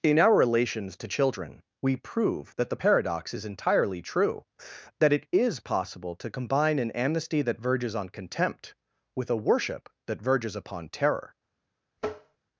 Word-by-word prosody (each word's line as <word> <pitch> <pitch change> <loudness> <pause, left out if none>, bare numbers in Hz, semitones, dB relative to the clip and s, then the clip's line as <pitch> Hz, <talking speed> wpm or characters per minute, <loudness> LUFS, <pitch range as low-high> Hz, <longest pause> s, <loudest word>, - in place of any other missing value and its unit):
In 150 -1 +5
our 215 +7 +8
relations 115 -5 +2
to 110 +1 -7
children 125 - -1 0.2
we 135 -1 +2
prove 210 - -2
that - - -1
the - - -4
paradox 85 -1 +2
is 105 - -6
entirely 95 -2 +1
true, - - 0 0.6
that 150 -1 +7
it 145 - +2
is 245 - +3
possible 90 -3 -4
to - - -9
combine 140 +4 +1
an 115 -3 -1
amnesty 150 +4 0
that 120 -3 -2
verges 125 -2 -1
on 95 -4 -4
contempt 95 -3 -4 0.4
with 125 -1 -3
a 120 - +2
worship 110 - 0 0.2
that - - -5
verges 120 -4 +1
upon 90 -5 -9
terror. - - -1
120 Hz, 150 wpm, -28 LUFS, 95-140 Hz, 0.6 s, our